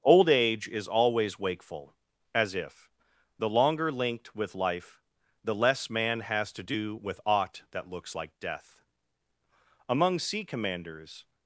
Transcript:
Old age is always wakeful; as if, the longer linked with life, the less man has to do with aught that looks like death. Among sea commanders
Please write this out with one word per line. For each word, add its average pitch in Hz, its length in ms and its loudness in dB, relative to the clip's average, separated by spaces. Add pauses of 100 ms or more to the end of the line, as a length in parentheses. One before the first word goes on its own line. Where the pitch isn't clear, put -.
Old 170 260 8
age 117 380 2
is 107 200 -6
always 113 500 2
wakeful; 87 580 -6 (380)
as 107 220 0
if, 80 340 -8 (480)
the 113 100 -2
longer 151 440 2
linked 123 440 -6
with 104 200 -6
life, 90 440 -4 (440)
the 110 100 -2
less 120 380 2
man 113 300 -2
has 107 320 -4
to 101 100 -12
do 107 340 -6
with 101 320 -8
aught 104 460 0
that 90 180 -8
looks 90 240 -12
like 80 260 -10
death. - 440 -10 (1040)
Among 170 300 2
sea 208 260 -6
commanders 87 800 -8 (200)